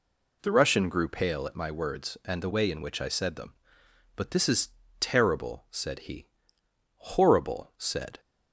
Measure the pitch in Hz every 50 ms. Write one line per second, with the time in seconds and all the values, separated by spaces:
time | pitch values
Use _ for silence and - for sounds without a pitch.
0 | _ _ _ _ _ _ _ _ - 101 104 123 143 139 - 104 95 87 85 87
1 | 85 - - - 95 90 80 71 67 - - 87 82 78 78 80 80 73 67 -
2 | - - - - _ - 92 87 87 92 95 110 110 98 80 80 73 71 - -
3 | 67 - - - 95 90 78 - 57 53 - _ _ _ _ _ _ _ _ _
4 | _ _ _ - 98 - - 185 - - 120 - - - - _ _ _ _ -
5 | - - - 127 117 95 78 67 62 60 60 - _ _ - - - 71 69 -
6 | - - 64 58 - _ _ _ _ _ _ _ _ _ _ _ _ _ _ _
7 | - - - - 190 175 117 85 69 - - - - _ _ _ - - - -
8 | - - - - _ _ _ _ _ _